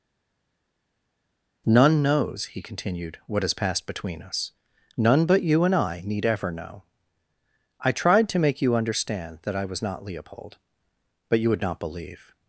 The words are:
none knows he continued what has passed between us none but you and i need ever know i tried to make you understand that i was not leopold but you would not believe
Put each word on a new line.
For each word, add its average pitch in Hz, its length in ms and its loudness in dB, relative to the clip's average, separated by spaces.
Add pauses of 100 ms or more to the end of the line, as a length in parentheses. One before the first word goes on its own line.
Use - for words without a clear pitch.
(1700)
none 143 360 6
knows 139 440 0
he - 140 -10
continued 87 640 -8
what 104 160 -2
has 92 140 -2
passed 92 320 -4
between 85 340 -8
us - 300 -10 (480)
none 127 260 4
but 185 180 4
you 165 220 2
and 185 100 2
i 90 300 -2
need 104 220 -2
ever 101 240 -2
know 82 320 -12 (1000)
i 131 100 2
tried 196 400 4
to 185 80 -2
make 147 220 2
you 123 140 2
understand 104 680 -4
that 98 140 -4
i 98 80 -2
was 92 160 -6
not 98 240 -6
leopold - 540 -12 (720)
but 113 100 4
you 113 80 2
would 104 140 2
not 90 160 -2
believe 82 560 -10 (140)